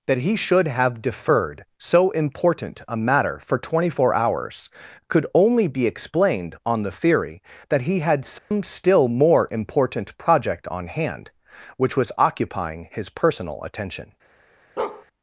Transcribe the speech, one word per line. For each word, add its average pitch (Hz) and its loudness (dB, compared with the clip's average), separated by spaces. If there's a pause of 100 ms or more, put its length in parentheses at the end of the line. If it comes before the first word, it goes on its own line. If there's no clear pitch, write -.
That 127 0
he 214 0
should 180 2
have 123 0
deferred 107 0 (140)
so 180 2
important 156 -2
a 117 -6
matter 113 2
for - -2
twenty 165 -2
four 127 2
hours 92 -2 (420)
could 156 2
only 214 4
be 131 0
explained 110 0 (100)
on 117 0
the 101 -4
theory 92 0 (260)
that 139 2
he 180 0
had 147 0
some - -6
still 175 2
more 127 4
important 113 -2
project 117 0
on 90 -8
hand 92 -8 (480)
which 127 0
was 127 0
occupying 90 -2
his 104 -8
personal 85 -2
attention. - -10 (1080)